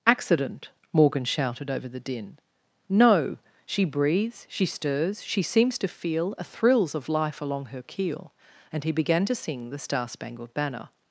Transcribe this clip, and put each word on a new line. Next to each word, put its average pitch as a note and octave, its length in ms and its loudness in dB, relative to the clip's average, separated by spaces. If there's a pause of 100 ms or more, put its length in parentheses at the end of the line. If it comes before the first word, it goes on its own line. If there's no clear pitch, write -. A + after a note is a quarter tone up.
"Accident?" E3 600 0 (220)
Morgan D3 340 4
shouted C3 440 -4
over C3 180 -6
the B2 120 -10
din. B2 400 -8 (500)
"No! G3 480 6 (280)
She - 200 0
breathes, D#3 640 0
she - 160 0
stirs; D3+ 580 -2
she - 180 -2
seems A#3+ 360 4
to F#3+ 100 -2
feel E3+ 500 -4
a F3+ 60 -8
thrills A3+ 520 2
of C#3 140 -4
life D#3 320 -2
along C#3 240 -4
her B2 160 -10
keel!" - 500 -6 (400)
And D3+ 120 -2
he D#3 80 0
began D#3+ 340 2
to A#3+ 100 0
sing B2 340 -8
"The C3+ 80 -8
Star B2+ 300 -2
Spangled A#2+ 460 -12
Banner." C#3+ 360 -4 (200)